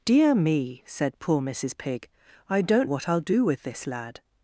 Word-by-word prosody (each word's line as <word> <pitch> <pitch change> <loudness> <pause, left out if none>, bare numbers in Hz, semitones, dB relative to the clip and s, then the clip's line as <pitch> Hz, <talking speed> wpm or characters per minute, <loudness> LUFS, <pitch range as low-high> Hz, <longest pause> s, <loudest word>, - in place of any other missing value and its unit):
"Dear 290 +5 +6
me!" 150 - +1
said 140 -2 -3
poor 155 -5 +1
Missus 135 0 -5
Pig. 130 -4 -7 0.4
"I 195 0 +2
don't 220 +8 +3
what 140 - -4
I'll 170 0 +2
do 210 +10 +2
with 140 -4 0
this 130 0 -9
lad." 120 -3 -8
150 Hz, 190 wpm, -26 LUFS, 130-195 Hz, 0.4 s, Dear